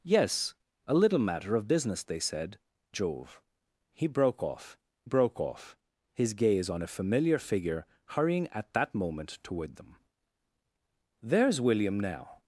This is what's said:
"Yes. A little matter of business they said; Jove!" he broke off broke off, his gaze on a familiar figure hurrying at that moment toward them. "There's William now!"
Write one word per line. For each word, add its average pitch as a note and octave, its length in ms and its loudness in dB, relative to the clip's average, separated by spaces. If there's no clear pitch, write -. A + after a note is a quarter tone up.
"Yes. F3 520 2
A C3+ 80 2
little G3 240 6
matter F#2+ 360 0
of G#2+ 120 -2
business B2+ 360 0
they E2 160 -6
said; D#2+ 380 -6
Jove!" D2+ 500 -4
he D#3+ 160 -2
broke C3+ 340 2
off - 340 -8
broke B2+ 360 2
off, - 360 -6
his A2+ 200 0
gaze G2+ 360 2
on E2+ 140 -4
a - 120 -10
familiar C3 440 0
figure E2+ 480 -4
hurrying E3+ 400 0
at - 240 -8
that C3 200 0
moment D#2 480 -4
toward D#2+ 320 -8
them. - 240 -20
"There's F3+ 400 2
William G#2+ 400 2
now!" F2 480 -8